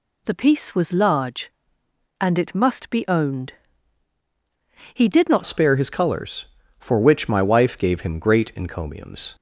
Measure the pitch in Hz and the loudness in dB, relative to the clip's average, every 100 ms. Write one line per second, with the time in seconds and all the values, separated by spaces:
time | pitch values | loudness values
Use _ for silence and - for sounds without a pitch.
0 | _ _ - 196 277 302 - 190 170 180 | _ _ -8 0 2 2 -2 -2 0 2
1 | 208 147 127 - - _ _ _ _ _ | 2 2 -2 -8 -14 _ _ _ _ _
2 | _ _ 185 175 175 185 254 - - 233 | _ _ -2 0 -2 0 0 0 -4 -4
3 | 208 175 147 135 131 _ _ _ _ _ | 0 0 0 -4 -10 _ _ _ _ _
4 | _ _ _ _ _ _ _ _ - - | _ _ _ _ _ _ _ _ -20 0
5 | 226 320 330 226 - - 156 135 139 - | 2 4 2 0 0 0 2 2 0 -2
6 | 175 101 - - - _ _ _ - 113 | -2 -2 -8 -14 -16 _ _ _ -2 2
7 | 120 156 - 104 98 117 127 - 92 90 | 4 4 0 0 4 4 2 0 -2 0
8 | 85 80 107 110 110 - 92 - 78 - | -4 -4 2 2 0 -8 -8 -8 -10 -12
9 | - - - - | -16 -12 -14 -14